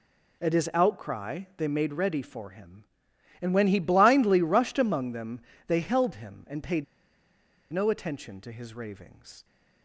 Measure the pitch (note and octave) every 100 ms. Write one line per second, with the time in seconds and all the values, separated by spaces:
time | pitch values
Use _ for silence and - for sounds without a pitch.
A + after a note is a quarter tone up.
0 | _ _ _ _ E3+ E3 D3+ E3+ F#3+ G3+
1 | - A2+ G2+ D3 F#3+ - D#3 D3 D3+ D3
2 | F#3+ D#3 B2+ A#2+ G2 G2+ F2 F#2+ G#2+ _
3 | _ _ _ _ F3+ F#3+ G3+ G3 E3 F3+
4 | G#3+ C#4 A3 F#3 D#3+ G#3 B3 - A#3 D3+
5 | B2+ A#2 A2+ A#2+ - - - E3+ E3 B3+
6 | B3+ G#2 G#2+ G2 - D3+ C#3 E3 C#3+ _
7 | _ _ _ _ _ _ _ E3+ G#3 G#3
8 | F3+ C#3 - F#2+ A#2+ A2+ A#2 A2+ A2 G2
9 | F2+ - - - _ _ _ _